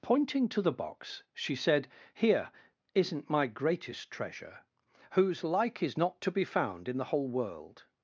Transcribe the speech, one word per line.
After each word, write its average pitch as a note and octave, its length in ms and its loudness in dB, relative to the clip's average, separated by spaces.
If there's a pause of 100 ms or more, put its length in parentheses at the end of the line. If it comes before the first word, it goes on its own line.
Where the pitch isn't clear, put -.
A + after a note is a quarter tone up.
Pointing C4+ 480 2
to - 120 0
the F3 100 2
box, - 520 -10 (100)
she - 220 -4
said, D3 320 2 (260)
'Here F3+ 380 2 (440)
isn't F3 340 0
my D3 180 4
greatest C3+ 600 -2
treasure, F2 560 -10 (460)
whose F#3 320 2
like F#3+ 400 0
is D3+ 160 -2
not E3+ 240 0
to F#3 100 0
be F#3 120 0
found F#2+ 440 -2
in B2+ 100 -2
the C3 80 -2
whole C#3+ 220 0
world. F#2+ 560 -6 (200)